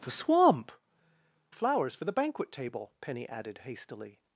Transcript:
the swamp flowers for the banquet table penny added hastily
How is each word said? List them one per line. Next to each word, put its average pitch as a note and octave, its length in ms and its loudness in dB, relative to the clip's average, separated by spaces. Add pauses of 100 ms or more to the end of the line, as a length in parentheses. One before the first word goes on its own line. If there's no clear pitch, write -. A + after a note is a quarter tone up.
the - 80 -8
swamp D#4 600 4 (800)
flowers A3+ 420 0
for - 140 -8
the F3 60 -2
banquet C#4+ 380 -2
table A#2 420 -8 (100)
penny A#2+ 260 -8
added A2 360 -10
hastily G#2+ 540 -14 (180)